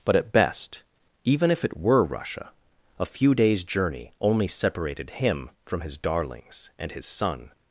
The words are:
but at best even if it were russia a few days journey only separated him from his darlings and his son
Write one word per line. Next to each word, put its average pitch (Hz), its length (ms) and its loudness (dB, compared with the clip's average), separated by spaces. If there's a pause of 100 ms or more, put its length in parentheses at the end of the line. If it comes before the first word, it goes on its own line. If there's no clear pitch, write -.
but 98 120 2
at 82 160 2
best - 520 0 (400)
even 151 280 2
if 165 120 0
it - 140 -4
were 107 260 4
russia - 480 -6 (480)
a 92 60 0
few 135 300 2
days 110 280 4
journey 82 560 -2
only 107 280 2
separated 76 640 -4
him 78 380 -2 (160)
from 87 160 -4
his 76 160 -10
darlings 80 800 -4
and 80 140 -8
his - 140 -10
son 71 460 -4 (200)